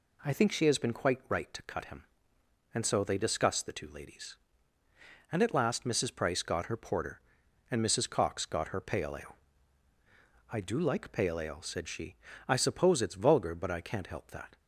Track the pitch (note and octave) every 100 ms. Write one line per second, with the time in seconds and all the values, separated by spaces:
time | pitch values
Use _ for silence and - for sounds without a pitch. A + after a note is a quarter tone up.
0 | _ _ C#3+ C#3 G#3 - D#3 C3 A#2 A2+
1 | C#3 C3 - F#2 D2+ - - - - D2
2 | - _ _ _ _ _ _ A#2 A2 G#2+
3 | G2+ G2 G#2+ - G2 - - - D2+ C#2+
4 | C#2+ - - - _ _ _ _ _ _
5 | - - _ E3+ A#3 D3+ A#2 A#2+ B2 A2
6 | B2+ - F#2 F2 - E2+ - A2+ - F#2
7 | D2+ - _ _ _ _ _ A#2+ A2 -
8 | - - F2 - - D#2 D#2 F#2+ - G#2+
9 | D2 C#2+ - - _ _ _ _ _ _
10 | _ - _ _ _ A2+ F#2 B2 E3+ C#3+
11 | - - F#2 E2 D#2 D2 - - D#2+ -
12 | D#2+ - - - - C3 - - F3+ D3+
13 | G#2 F#2 A#2+ D3+ E2+ F2 F2+ E2+ - G#2
14 | F2+ E2 - D#2 - -